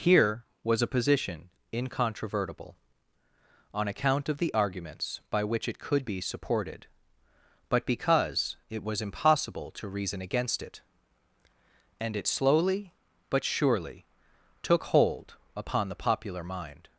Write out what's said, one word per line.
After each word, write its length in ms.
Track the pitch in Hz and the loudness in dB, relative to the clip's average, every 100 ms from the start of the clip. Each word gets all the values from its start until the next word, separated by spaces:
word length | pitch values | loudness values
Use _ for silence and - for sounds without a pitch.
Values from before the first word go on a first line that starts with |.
Here 440 | 175 180 107 113 _ _ | 8 6 6 0 _ _
was 180 | 113 113 | 0 2
a 60 | 120 | 2
position 640 | 131 120 143 - 80 87 _ _ | 2 2 2 0 -10 -14 _ _
incontrovertible, 1040 | 117 127 - 117 107 107 104 92 - - - _ _ _ _ _ _ _ _ _ | -6 -6 -2 -2 -2 -4 -2 -4 -8 -14 -16 _ _ _ _ _ _ _ _ _
on 160 | 104 104 | -4 -2
account 420 | - 139 139 143 | 0 0 0 -2
of 100 | 147 | -2
the 120 | 170 | 0
arguments 720 | 110 101 92 87 - - - _ | 2 0 -2 -10 -10 -10 -10 _
by 140 | 104 | -2
which 240 | 104 113 - | 0 -2 -2
it 100 | - | -8
could 300 | - 143 123 | -2 -2 0
be 160 | 92 | -6
supported, 680 | - 92 - 113 87 - - _ _ _ _ _ _ _ _ | -6 -8 -2 -2 -2 -10 -16 _ _ _ _ _ _ _ _
but 180 | 123 - | 0 2
because 680 | 123 - 160 82 71 - - _ | 0 4 4 4 -2 -4 -10 _
it 120 | 107 | -6
was 200 | 101 107 | -4 -4
impossible 680 | 104 - 156 156 - 90 76 | -4 4 4 4 0 -6 -8
to 180 | - 101 | -8 -6
reason 320 | 101 98 95 | -4 -4 -4
against 400 | 92 123 123 - | -2 -2 -2 -6
it; 180 | 95 - _ _ _ _ _ _ _ _ _ _ _ _ | -8 -14 _ _ _ _ _ _ _ _ _ _ _ _
and 160 | 113 104 | -4 -2
it 120 | - | -2
slowly, 680 | - 135 156 185 196 202 _ _ _ _ | 2 4 4 2 -2 -6 _ _ _ _
but 140 | 135 | -2
surely, 600 | - - 143 107 76 64 _ _ _ _ _ _ | -2 2 4 2 -2 -12 _ _ _ _ _ _
took 220 | - 170 - | 2 2 4
hold 500 | 156 104 67 - - _ | 4 4 2 -10 -20 _
upon 360 | - - 120 98 | -10 -4 -2 -2
the 60 | 90 | -2
popular 480 | 123 110 104 90 | 0 0 -2 -8
mind. 440 | 87 92 78 73 - | -6 -8 -8 -14 -20